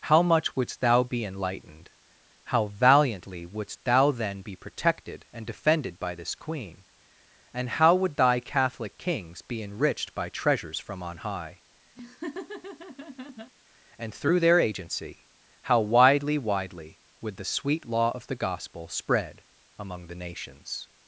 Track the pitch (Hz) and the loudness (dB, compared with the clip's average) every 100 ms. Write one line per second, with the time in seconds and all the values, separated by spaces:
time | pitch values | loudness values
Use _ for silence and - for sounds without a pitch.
0 | - 156 175 165 - - 120 - 120 123 | 6 4 6 4 2 -2 -2 0 4 4
1 | 127 120 104 95 92 95 92 80 90 _ | 2 -4 -4 -4 -4 -4 -12 -18 -20 _
2 | _ _ _ _ - 123 107 101 123 143 | _ _ _ _ -2 0 0 4 6 6
3 | 143 98 98 90 85 104 104 - - 123 | 4 -2 -8 -10 -8 -6 -6 -6 2 4
4 | 143 123 107 98 95 95 101 - 170 - | 4 2 -4 -6 -10 -12 -14 0 0 0
5 | - 78 - 117 113 - 151 160 107 87 | -10 -12 -12 -10 -10 -2 0 2 -2 -6
6 | 90 87 85 - - 160 98 76 _ _ | -6 -6 -10 -10 -8 -8 -8 -14 _ _
7 | _ _ _ _ _ 123 123 - 160 185 | _ _ _ _ _ -6 -4 4 6 6
8 | 185 147 127 123 - 139 131 - 107 - | 2 2 2 2 0 0 0 -2 -10 -6
9 | - 139 85 85 - 113 104 104 143 117 | -6 -4 -6 -14 -10 -8 -8 -2 -2 0
10 | - - 90 - 147 135 78 - - 95 | -8 -6 -6 -2 0 0 -2 -10 -10 -8
11 | 87 87 110 95 80 - _ _ _ 247 | -8 -6 -6 -6 -8 -14 _ _ _ -20
12 | 240 - 339 381 - 403 392 294 330 254 | -20 -10 -10 -10 -12 -14 -14 -16 -16 -16
13 | 285 254 277 220 240 _ _ _ _ - | -16 -14 -16 -16 -18 _ _ _ _ -12
14 | 113 - 147 175 165 175 120 104 85 - | -12 -2 2 4 6 6 4 -2 -8 -8
15 | 78 - _ _ _ _ - 120 107 117 | -10 -12 _ _ _ _ 2 2 6 8
16 | 131 143 147 151 113 98 95 90 80 - | 8 6 2 0 0 0 -2 -10 -14 -16
17 | _ _ 110 98 95 - 143 160 120 117 | _ _ -8 -6 -6 -2 0 -2 0 2
18 | 117 123 - 120 98 87 - 85 85 - | 2 0 -8 -4 -2 -4 -8 -12 -8 -8
19 | - 120 85 - _ _ _ - 98 90 | 0 0 0 -12 _ _ _ -12 -10 -10
20 | 85 87 87 87 - - - - - _ | -10 -8 -8 -8 -12 -14 -12 -12 -12 _